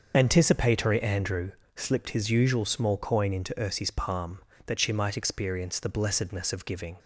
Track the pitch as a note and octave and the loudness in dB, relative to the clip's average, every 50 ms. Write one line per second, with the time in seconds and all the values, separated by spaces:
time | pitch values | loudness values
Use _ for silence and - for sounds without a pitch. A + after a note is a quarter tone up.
0 | _ _ - C#3 C3 A#2+ - E3+ D#3 - - - - A#2+ A2+ - - A2 G#2 A2+ | _ _ 4 4 4 8 6 6 8 6 4 4 6 4 4 4 2 2 2 2
1 | - G#2+ G2+ G2+ G2 - F#2+ F2+ F2+ F#2+ - - _ _ _ - - - C3+ A#2+ | 2 0 0 0 0 -2 -2 -4 -4 -6 -10 -14 _ _ _ -10 -2 0 0 -2
2 | - - - A#2 G#2 A2 A2+ A#2 B2+ C3 B2+ A#2 G#2 - - - A#2 G#2+ G2+ G2 | -2 -4 -4 -4 0 2 2 4 4 4 2 0 0 -2 -2 -2 0 0 0 0
3 | - - A#2 G#2+ G#2 G2 F#2+ F#2 F#2 - - - A2+ F#2+ - - G2+ - - - | -2 0 0 2 2 0 0 -2 -4 -6 -4 -4 -4 -4 -4 -4 -4 -4 -2 -2
4 | - - F#2 F2+ F2 E2+ F#2 - - _ _ _ - - A#2 - - - A2 G#2+ | -2 -2 -2 -4 -4 -6 -10 -14 -16 _ _ _ -8 -6 -2 -2 0 0 0 0
5 | G#2 G2+ - A#2 - - - - G2+ F#2+ F#2 F#2 F2+ F2+ - - - A2 - A2 | 0 -2 -2 -4 -6 -6 -4 -4 -4 -4 -2 -4 -4 -6 -8 -6 -6 -4 -2 0
6 | G#2 G2+ F#2+ - G#2+ F#2 G2+ F#2+ F2+ - - F2+ - - G2 F2 F2 E2 F2 F#2 | 0 0 0 -2 -4 -4 -6 -6 -6 -6 -6 -6 -6 -8 -8 -6 -8 -10 -12 -14
7 | _ | _